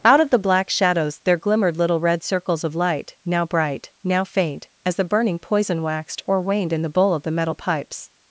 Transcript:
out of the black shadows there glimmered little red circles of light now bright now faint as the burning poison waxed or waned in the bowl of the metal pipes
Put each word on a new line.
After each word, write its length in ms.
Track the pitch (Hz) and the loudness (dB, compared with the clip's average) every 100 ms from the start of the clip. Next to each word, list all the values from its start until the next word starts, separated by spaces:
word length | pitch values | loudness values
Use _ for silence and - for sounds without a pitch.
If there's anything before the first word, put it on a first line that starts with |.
out 160 | 226 285 | 6 6
of 120 | 311 | 4
the 80 | 233 | 2
black 300 | 190 185 190 | 2 2 0
shadows 520 | - 185 175 151 - | 0 2 2 -2 -2
there 120 | - 175 | 0 0
glimmered 400 | 202 214 190 165 | 2 2 2 0
little 220 | 170 165 | 0 2
red 240 | 170 170 | 0 0
circles 400 | - 185 - 160 | -2 -4 -2 -2
of 120 | 160 | -2
light 420 | 160 175 151 - - | -2 -2 -2 -8 -10
now 200 | 170 175 | -2 -2
bright 460 | 170 170 151 139 - _ | 0 0 0 -4 -10 _
now 200 | 185 180 | -2 -2
faint 440 | 190 - 165 143 - _ | 0 -2 -2 -4 -14 _
as 100 | 185 | -4
the 80 | 175 | -2
burning 340 | 180 214 233 170 | 0 0 0 -2
poison 460 | - 208 208 165 | -2 0 0 -2
waxed 400 | 160 156 156 - | -2 -4 -8 -10
or 160 | - 190 | -2 -2
waned 320 | 180 208 175 | 0 -2 -2
in 80 | 160 | -2
the 80 | 160 | 0
bowl 240 | 180 196 | 2 2
of 100 | 160 | 0
the 80 | 156 | -2
metal 240 | 160 165 | -2 -2
pipes 560 | - - 156 - - - _ _ | -4 -4 -4 -6 -14 -16 _ _